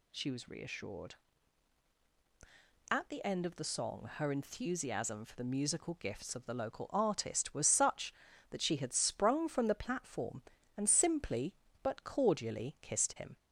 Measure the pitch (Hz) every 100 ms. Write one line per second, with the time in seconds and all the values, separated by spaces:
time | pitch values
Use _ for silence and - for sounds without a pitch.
0 | _ - 147 123 - - 120 - 104 90
1 | 87 - _ _ _ _ _ _ _ _
2 | _ _ _ _ - - _ _ - 247
3 | 359 285 202 185 175 170 156 - 113 -
4 | 110 - 147 139 - - 247 175 139 104
5 | 117 107 110 - 123 135 143 - - 170
6 | 95 104 - 123 120 123 110 - 120 190
7 | 220 196 - - - 135 156 - 277 -
8 | - - - - _ - - 147 127 -
9 | - - 202 294 330 - 226 208 - 254
10 | - - 117 127 - _ _ - 208 -
11 | 339 311 - 117 147 - _ _ 262 -
12 | - - 247 156 113 107 120 - - 110
13 | - - - - _